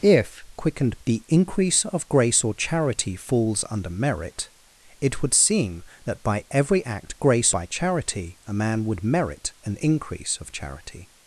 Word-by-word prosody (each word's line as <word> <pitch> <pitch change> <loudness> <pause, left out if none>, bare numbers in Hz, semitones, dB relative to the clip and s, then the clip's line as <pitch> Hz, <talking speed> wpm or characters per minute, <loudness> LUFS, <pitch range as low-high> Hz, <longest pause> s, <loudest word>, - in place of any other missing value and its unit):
If, 205 +1 +4
quickened, 140 - -2
the 115 -4 -1
increase 185 +3 +4
of 180 -7 -5
grace 120 -4 +5
or 110 - -2
charity 140 - -1
falls 110 +1 0
under 100 -4 -6
merit, 85 - -4 0.5
it 130 -4 -1
would 140 -5 +2
seem 100 - +5 0.2
that - - -6
by 105 -1 -2
every 140 +8 +2
act 105 -5 -9
grace 120 -7 +5
by 90 -3 -2
charity 100 - -3
a 105 - -10
man 110 +1 -1
would 110 -1 -4
merit 110 - -2
an 100 -1 -5
increase 155 -1 -1
of - - -15
charity. 70 -1 -12
120 Hz, 155 wpm, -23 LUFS, 105-155 Hz, 0.5 s, grace